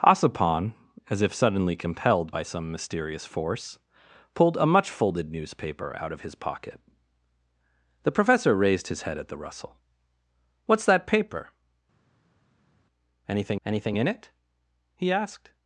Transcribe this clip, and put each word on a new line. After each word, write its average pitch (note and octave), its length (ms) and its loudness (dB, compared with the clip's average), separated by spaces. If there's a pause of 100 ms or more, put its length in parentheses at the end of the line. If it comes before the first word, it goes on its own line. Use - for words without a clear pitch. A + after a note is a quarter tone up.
Ossipon, A2 680 4 (380)
as G2+ 100 -2
if G2+ 120 0
suddenly G2 420 2
compelled F2 560 0
by E2 140 -6
some E2 280 -8
mysterious D#2+ 540 -8
force, - 540 -6 (540)
pulled E3+ 240 4
a E3 100 2
much F#3+ 220 4
folded E2+ 420 -2
newspaper D2+ 640 -8
out D#2+ 160 -8
of - 80 -12
his D2+ 140 -12
pocket. - 440 -10 (1200)
The - 100 0
Professor G#3 420 4
raised G2 320 4
his E2 140 -6
head D#2 160 -6
at C#2 100 -10
the C#2+ 100 -10
rustle. - 440 -14 (840)
"What's A3 180 4
that F#3 220 4
paper? G#3+ 420 -2 (1800)
Anything G2+ 360 -2
anything G#2 300 -2
in A#2 120 2
it?" - 220 -6 (640)
he F3+ 160 -2
asked. G3+ 420 -4 (140)